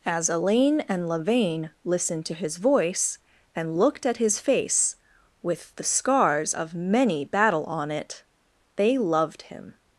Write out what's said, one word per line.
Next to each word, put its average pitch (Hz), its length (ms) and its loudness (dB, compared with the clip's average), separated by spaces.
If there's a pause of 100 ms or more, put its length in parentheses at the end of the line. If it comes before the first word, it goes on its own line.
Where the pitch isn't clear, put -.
As 170 240 -2
Elaine 240 520 2
and 175 260 -4
Lavaine 160 640 0 (120)
listened 175 420 -2
to - 80 -6
his 160 240 -6
voice, 196 640 0 (360)
and 165 240 -2
looked 277 280 2
at 240 120 0
his 220 220 0
face, - 560 0 (460)
with - 340 -6
the 294 80 -12
scars 160 720 2
of 165 240 -6
many 185 500 2
battle 196 420 2
on 151 260 -4
it, - 320 -8 (520)
they 226 220 4
loved 160 460 0
him. - 320 -16 (240)